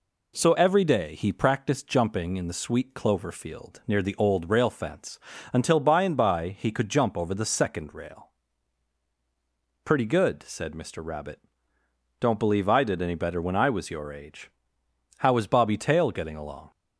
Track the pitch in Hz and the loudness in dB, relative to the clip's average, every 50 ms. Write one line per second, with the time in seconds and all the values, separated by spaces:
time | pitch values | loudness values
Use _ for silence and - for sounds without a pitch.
0 | _ _ _ _ _ _ _ - - 170 165 160 175 185 185 202 190 147 127 101 | _ _ _ _ _ _ _ 2 4 4 6 6 4 6 6 4 4 4 2 2
1 | 82 76 78 - - 104 92 - - 135 135 135 _ - 139 - - - - 131 | 0 -6 -8 -2 -2 -2 0 2 2 2 2 2 _ -4 -4 -4 -4 0 2 2
2 | 117 107 - 95 85 85 95 92 87 85 85 - - - 120 123 131 - _ - | 2 2 0 -2 -2 -2 -4 -4 -4 -6 -6 -6 -4 0 0 0 0 -2 _ -2
3 | - 110 101 90 95 85 - - - 82 78 - - - - - _ - 104 101 | 0 0 0 0 -2 -10 -12 -10 -12 -12 -12 -12 -16 -18 -20 -12 _ 0 0 0
4 | 92 98 98 - 107 101 98 90 80 82 110 120 123 113 - - - 76 76 - | 0 0 0 2 2 2 2 0 0 0 2 2 2 0 -2 -6 -10 -10 -10 -14
5 | - - - _ - - - - - - - 123 123 - 160 156 127 151 156 175 | -16 -18 -18 _ -20 -20 -18 -18 -12 -2 -2 0 2 4 2 4 4 4 4 4
6 | 196 190 156 127 117 101 87 82 82 90 98 - - 113 107 - 113 98 - 147 | 2 0 2 2 2 2 2 0 -2 -6 -8 -4 -4 -4 -2 -2 -4 0 2 2
7 | 135 101 - 92 85 85 98 98 110 - - - 143 - - 87 76 73 - 78 | 2 2 0 -4 -4 -4 -4 -4 -4 -4 0 -2 -2 -2 -2 -8 -10 -10 -14 -14
8 | 76 73 - - - _ _ _ _ _ _ _ _ _ _ _ _ _ _ _ | -16 -16 -16 -20 -20 _ _ _ _ _ _ _ _ _ _ _ _ _ _ _
9 | _ _ _ _ _ _ _ _ _ _ _ _ _ _ _ _ _ - 156 139 | _ _ _ _ _ _ _ _ _ _ _ _ _ _ _ _ _ 0 0 2
10 | 117 107 147 180 190 131 76 73 - - - - 85 80 76 78 82 - - 87 | 2 0 2 2 2 0 -2 -4 -14 -16 -12 -10 -10 -8 -8 -10 -14 -12 -12 -12
11 | 78 82 80 76 73 73 73 _ _ _ _ _ _ _ _ _ _ _ _ _ | -10 -8 -10 -8 -10 -12 -14 _ _ _ _ _ _ _ _ _ _ _ _ _
12 | _ _ _ _ - 120 113 107 117 107 104 101 95 98 110 135 139 107 95 85 | _ _ _ _ 0 0 2 2 2 2 2 2 4 4 4 4 2 0 -2 -2
13 | 90 87 87 78 85 85 87 87 85 90 90 98 123 143 120 92 80 - 85 76 | -2 -4 -2 -2 -4 -4 -2 -2 -4 -2 0 0 0 0 0 -4 -6 -6 -10 -10
14 | 73 73 73 71 71 76 - - - - _ _ _ _ _ _ _ _ _ _ | -10 -10 -12 -14 -16 -18 -20 -20 -20 -20 _ _ _ _ _ _ _ _ _ _
15 | _ _ _ _ - 131 127 120 104 - - 123 117 107 107 104 - - 147 175 | _ _ _ _ 2 2 4 2 2 4 4 4 4 4 0 -2 0 2 2 2
16 | 170 120 - 95 80 78 78 78 76 73 69 69 80 80 _ _ _ _ _ | 2 0 -2 -6 -8 -8 -8 -10 -12 -12 -12 -14 -18 -20 _ _ _ _ _